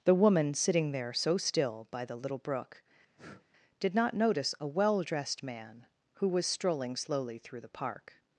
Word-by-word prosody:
The 180 - +8
woman, 180 -7 +6
sitting 160 0 +2
there 125 -3 -5
so 160 +7 +2
still 120 - 0
by 125 -1 -6
the 120 - -9
little 135 +3 -6
brook, 135 -1 -6 1.0
did 195 -1 -1
not 230 +1 +3
notice 210 -11 +2
a 150 - -5
well 200 +6 +2
dressed 150 -3 -3
man 120 -2 -12 0.3
who 195 - 0
was 180 -2 +1
strolling 135 -9 -1
slowly 130 -5 -3
through 120 +1 -13
the 110 - -17
park. - - -8
145 Hz, 170 wpm, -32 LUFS, 125-180 Hz, 1.0 s, The